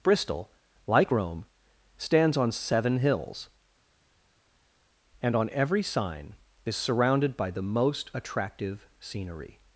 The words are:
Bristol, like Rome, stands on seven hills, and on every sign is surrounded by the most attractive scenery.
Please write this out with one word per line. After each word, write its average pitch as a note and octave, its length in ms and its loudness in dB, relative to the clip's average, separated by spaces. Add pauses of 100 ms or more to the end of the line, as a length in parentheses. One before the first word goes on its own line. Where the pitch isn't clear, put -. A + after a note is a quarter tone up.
Bristol, F#2+ 480 2 (360)
like A#2 260 4
Rome, F2 340 -2 (520)
stands D#3+ 400 4
on A#2+ 140 2
seven B2 480 0
hills, B2 500 -2 (1700)
and A#2+ 160 0
on A2 140 2
every D#3 320 0
sign E2 540 -4 (280)
is A2+ 120 -4
surrounded C3 600 2
by F#2 140 -2
the F#2 120 -6
most A#2 520 0
attractive G2+ 720 -6 (120)
scenery. E2+ 640 -10 (140)